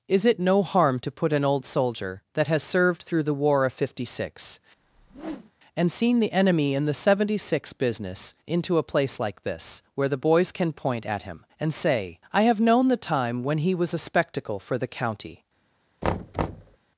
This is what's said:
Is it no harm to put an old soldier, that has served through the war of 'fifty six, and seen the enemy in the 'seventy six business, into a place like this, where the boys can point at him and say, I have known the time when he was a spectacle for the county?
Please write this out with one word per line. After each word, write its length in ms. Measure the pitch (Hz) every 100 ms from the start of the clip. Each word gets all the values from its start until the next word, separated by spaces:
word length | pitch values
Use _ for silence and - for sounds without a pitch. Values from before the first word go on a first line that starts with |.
| -
Is 180 | 190
it 140 | 220 196
no 240 | 180 196
harm 360 | 175 190 151 127
to 100 | 143
put 200 | - 160
an 140 | 147
old 200 | 139 139
soldier, 580 | 135 151 127 113 95 95 _
that 140 | - 147
has 160 | 156
served 400 | - 185 180 170
through 200 | - 165
the 120 | 147
war 300 | 143 147 143
of 80 | 131
'fifty 300 | - 135 -
six, 560 | 120 - 90 - - - _ _ _ _ _ 269 320 - - _ _ -
and 160 | 175
seen 260 | - 233 240
the 140 | 214
enemy 420 | 180 196 170 143
in 120 | 139 151
the 80 |
'seventy 420 | 143 - 196 208 208
six 380 | - 151 -
business, 580 | - 127 110 95 95 - _ -
into 320 | 175 165 170
a 100 | 147
place 320 | 156 135 -
like 220 | 110 -
this, 400 | 107 82 - - _
where 140 | - 139
the 80 | 135
boys 340 | 156 165 185
can 220 | - 165
point 320 | - 139 120
at 200 | 110 101
him 200 | 98 82 _ _
and 140 | 156
say, 440 | - 170 123 92 85 _
I 100 | 190
have 160 | 226 214
known 300 | 226 233 262
the 80 | 247
time 480 | - 151 120 123
when 140 | 127 156
he 160 | 170
was 180 | 180 175
a 60 | 160
spectacle 600 | - 180 160 139 - 101
for 200 | - 127
the 100 | 127
county? 560 | - 120 107 82 76 _ _ _ _ _ _ - - - - - - - _ _